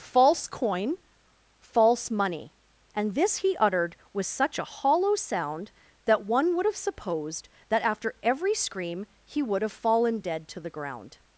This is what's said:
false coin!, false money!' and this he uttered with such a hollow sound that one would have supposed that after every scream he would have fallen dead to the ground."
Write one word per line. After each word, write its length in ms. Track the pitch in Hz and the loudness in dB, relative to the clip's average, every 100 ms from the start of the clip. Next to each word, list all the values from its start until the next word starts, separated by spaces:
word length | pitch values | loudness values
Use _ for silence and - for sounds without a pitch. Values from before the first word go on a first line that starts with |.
false 460 | - 254 262 330 - | 2 6 6 4 -4
coin!, 500 | - 226 180 214 359 _ _ _ _ _ _ | -4 -2 0 -2 -6 _ _ _ _ _ _
false 520 | - 240 220 240 - | -2 4 4 4 -2
money!' 420 | 214 196 160 135 _ _ _ _ | -2 -2 -4 -12 _ _ _ _
and 200 | - 214 | -4 -2
this 220 | 196 415 - | 2 0 2
he 180 | 381 370 | 0 2
uttered 380 | 214 180 170 - _ | 2 2 -2 -6 _
with 120 | 202 | -6
such 320 | 190 - 302 - | -6 -2 -2 -2
a 80 | |
hollow 500 | 160 - 277 320 392 | -8 -2 2 4 2
sound 560 | 415 - 190 147 156 208 _ _ _ | 0 -2 -4 -4 -6 -10 _ _ _
that 200 | - 220 | 2 2
one 320 | 208 240 330 349 | 2 2 2 2
would 80 | |
have 100 | 403 | 0
supposed 760 | - - - - 165 151 165 - _ _ | -2 -6 -6 -6 -4 -6 -10 -16 _ _
that 140 | 214 | 0
after 320 | 220 214 226 - | 0 -2 -6 -2
every 320 | 226 269 381 | -2 0 0
scream 500 | 427 - 190 170 175 214 _ | -2 -4 -6 -6 -8 -10 _
he 180 | _ 294 | _ -4
would 180 | 254 196 | 0 0
have 100 | 214 | -2
fallen 480 | - 226 233 233 226 | -2 2 4 2 0
dead 280 | 185 160 160 | -4 -6 -8
to 120 | 180 | -12
the 120 | 160 | -10
ground." 480 | 151 143 123 101 - _ | -8 -10 -10 -14 -20 _